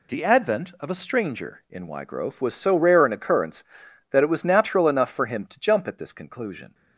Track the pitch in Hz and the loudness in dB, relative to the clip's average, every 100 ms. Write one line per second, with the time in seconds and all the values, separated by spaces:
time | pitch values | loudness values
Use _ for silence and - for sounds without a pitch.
0 | _ 147 165 254 185 110 180 - 147 185 | _ -6 -2 -4 -2 -6 -6 -14 -10 -10
1 | - 254 185 110 78 - _ - 85 71 | -4 -4 -4 -8 -12 -14 _ -16 -12 -12
2 | 71 65 101 - 123 - 190 180 175 175 | -10 -8 -8 -4 -4 -2 0 4 6 6
3 | 139 104 - 151 80 - - - - _ | 6 2 0 0 0 -8 -14 -20 -20 _
4 | _ 135 147 160 175 190 220 190 165 135 | _ 2 4 0 4 2 4 2 2 2
5 | 123 - 117 110 95 - - 214 180 - | 0 0 -4 -4 -6 -6 0 2 0 -10
6 | 78 - 76 - 110 78 67 _ _ | -12 -12 -16 -10 -10 -10 -18 _ _